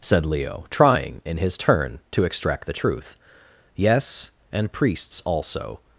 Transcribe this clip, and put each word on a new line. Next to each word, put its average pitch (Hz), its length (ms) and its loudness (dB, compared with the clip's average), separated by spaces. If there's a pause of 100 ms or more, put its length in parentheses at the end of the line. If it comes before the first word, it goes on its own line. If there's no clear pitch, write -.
said 85 240 2
Leo, - 440 -4
trying - 540 4
in 82 140 -6
his 92 200 -2
turn 71 420 0 (120)
to 101 120 2
extract - 420 -2
the 71 80 -6
truth. - 420 -4 (600)
"Yes, 110 560 0 (200)
and 107 200 -2
priests - 540 -2
also. - 560 -4 (160)